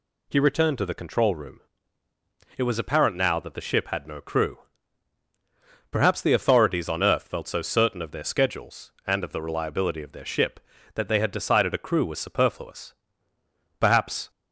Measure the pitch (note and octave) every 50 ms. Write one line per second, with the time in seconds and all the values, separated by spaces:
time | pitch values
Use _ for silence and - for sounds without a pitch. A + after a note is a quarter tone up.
0 | _ _ _ _ _ _ - C#3+ C3+ D3+ - - D#3+ D#3+ C#3+ - G2+ E2+ - -
1 | F2 D#2 - A#2 A#2 G#2+ F2+ D2+ C#2+ C2+ C2 - _ _ _ _ _ _ _ _
2 | _ _ _ _ _ _ _ _ _ _ - - B2+ A#2+ A#2 G#2+ A2+ - C3+ D#3
3 | C#3+ A2+ F2+ F2 F#2+ F2+ E2 E2 - E2 - - - - - A2+ - - - D#2+
4 | C#2+ D2 D2+ D2 _ - - C3+ G#2 D2+ - - _ _ _ _ _ _ _ _
5 | _ _ _ _ _ _ _ _ _ _ _ _ _ _ - _ _ _ - G#2+
6 | B2 F3+ F#3 - - E3 C3 A2+ - - C3 A#2+ A2 F#2+ F2+ F2 E2+ - E2 E2
7 | F#2+ G2+ F2 D2+ - _ - E2+ E2 - - E2+ D#2+ - - A2+ A2+ A2+ - F2+
8 | E2 D2+ D#2+ D#2 D2+ - - - C3+ C3 - C#2+ A#1+ B1+ - - - _ _ _
9 | _ - G2 G2 F2+ E2 - E2 D#2+ D#2+ D#2+ D#2+ D#2+ D#2 D2+ F#2+ F#2+ F2 D#2 D#2
10 | D2+ D2 - C#2+ C2+ - - - A#2+ D2+ _ - _ _ _ _ _ _ _ -
11 | G#2 G2+ G#2+ G#2 G#2+ G2+ G2+ G#2 - - A#2+ G#2+ G2 F#2 E2+ E2+ - - E3+ E3
12 | A#2 D#2+ D#2 - - - _ - B2+ B2 - - B1+ G#1+ - - - - _ _
13 | _ _ _ _ _ _ _ _ _ _ _ _ _ _ _ _ A2+ G#2 A2+ A#2
14 | - - - - - - _ _ _ _